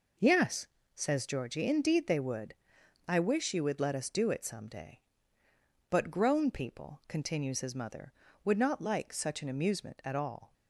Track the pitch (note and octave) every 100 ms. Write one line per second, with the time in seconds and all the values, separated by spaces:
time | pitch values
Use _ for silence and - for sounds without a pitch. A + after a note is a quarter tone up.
0 | _ _ A#3 F4+ G3+ - - _ _ -
1 | - C#3+ - C#3 A#2+ D3 G#3+ D4+ D4 E4
2 | - D#3 C3 A2+ G#2+ - _ _ _ _
3 | - F3 F3 D#4 - F3+ D3 C#3+ C#3+ C3+
4 | - - A3+ - - A2 G#2+ G2+ F2 -
5 | _ _ _ _ _ _ _ _ _ F3
6 | - F3 A#3 D4+ D4 - A#2+ - C#2+ D3
7 | - D#3+ - D#3 C#3 B2+ C3 B2+ A2+ -
8 | - _ - _ G3+ G#3 C4 D4+ G3 F#3+
9 | - - D#3 - C#3+ C3+ F3+ G3 - -
10 | C3+ C#3 D3 A2+ - _